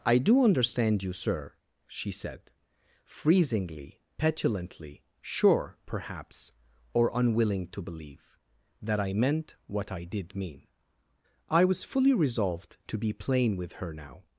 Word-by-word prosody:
"I 120 0 +6
do 230 - +5
understand 120 - +4
you, 95 -1 -4
sir," 90 -7 +1 0.3
she - - -5
said, - - -7 0.5
freezingly, 110 - 0 0.2
petulantly, 95 - -2 0.2
sure, - - +2
perhaps, - - -7 0.4
or 120 0 +3
unwilling 110 -7 +1
to 100 +2 -8
believe, 80 -4 -13 0.4
that 105 -1 -1
I 95 -1 -1
meant 140 +10 0
what 105 0 -5
I 85 -2 -6
did 95 +1 -7
mean. 90 -8 -8 0.8
I 165 +3 +5
was 185 0 +5
fully 270 0 +3
resolved 110 - 0
to 110 - -3
be 105 0 -1
plain 125 -4 +1
with 90 -1 -7
her 90 -3 -7
now. 75 -4 -14
105 Hz, 135 wpm, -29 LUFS, 90-125 Hz, 0.8 s, I